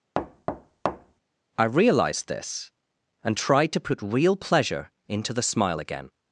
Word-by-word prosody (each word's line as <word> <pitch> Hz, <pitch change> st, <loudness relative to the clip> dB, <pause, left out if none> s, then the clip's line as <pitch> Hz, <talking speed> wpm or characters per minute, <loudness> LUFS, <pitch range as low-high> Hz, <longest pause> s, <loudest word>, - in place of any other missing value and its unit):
I 115 Hz, -, +5 dB
realized 115 Hz, -, +4 dB
this -, -, -7 dB, 0.5 s
and 110 Hz, -2 st, -1 dB
tried 145 Hz, +6 st, +4 dB
to 185 Hz, -, 0 dB
put 135 Hz, -6 st, -4 dB
real 135 Hz, -, +3 dB
pleasure 170 Hz, -, +1 dB, 0.2 s
into 105 Hz, +3 st, -3 dB
the 120 Hz, 0 st, -2 dB
smile 95 Hz, -7 st, +1 dB
again. 70 Hz, -3 st, -9 dB
115 Hz, 125 wpm, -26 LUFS, 100-150 Hz, 0.5 s, I